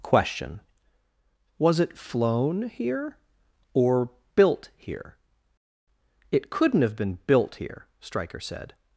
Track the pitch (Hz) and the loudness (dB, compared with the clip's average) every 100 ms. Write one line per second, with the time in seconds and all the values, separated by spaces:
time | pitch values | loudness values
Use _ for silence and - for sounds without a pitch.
0 | - 117 98 - 65 80 _ _ _ _ | 4 2 2 -8 -10 -12 _ _ _ _
1 | _ _ _ _ _ _ 160 165 170 - | _ _ _ _ _ _ 0 2 -2 -4
2 | - 120 117 117 139 180 240 - 233 262 | -8 -2 0 2 0 -2 -8 -6 -4 -4
3 | 302 - _ _ _ _ _ 135 123 127 | -8 -14 _ _ _ _ _ 0 2 2
4 | 123 _ _ - 190 - - _ - 76 | -2 _ _ 4 4 2 -8 _ -12 -10
5 | - _ _ _ _ _ _ _ _ _ | -12 _ _ _ _ _ _ _ _ _
6 | _ _ _ 143 - - 330 196 117 110 | _ _ _ -4 -2 0 2 4 2 0
7 | 101 90 - 131 - - - - - _ | -6 -6 2 2 2 -6 -12 -12 -20 _
8 | - - 87 - - 85 90 _ _ | -10 -8 -8 -12 -12 -14 -14 _ _